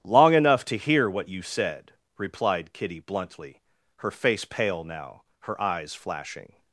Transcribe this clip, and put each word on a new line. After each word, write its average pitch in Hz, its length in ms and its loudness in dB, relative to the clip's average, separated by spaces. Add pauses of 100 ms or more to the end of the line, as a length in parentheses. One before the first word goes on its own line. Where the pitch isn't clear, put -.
"Long 139 280 8
enough 147 320 4
to 117 120 -4
hear 143 300 2
what 95 220 -4
you 92 140 -10
said," 85 500 -6 (240)
replied 92 560 -2
Kitty 87 260 -8
bluntly, 85 640 -8 (340)
her 104 160 -6
face - 320 0
pale 95 400 -2
now, 73 400 -12 (160)
her - 200 -8
eyes 87 320 -4
flashing. - 600 -10 (200)